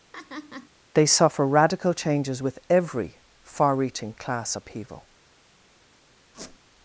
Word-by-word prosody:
They 155 -1 +5
suffer 150 -1 +5
radical 165 +5 +2
changes 145 -5 -3
with 135 -1 -5
every 170 - -1 0.2
far 140 -2 0
reaching 125 -5 -5
class 120 -1 -6
upheaval. - - -15
145 Hz, 90 wpm, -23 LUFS, 130-160 Hz, 0.2 s, They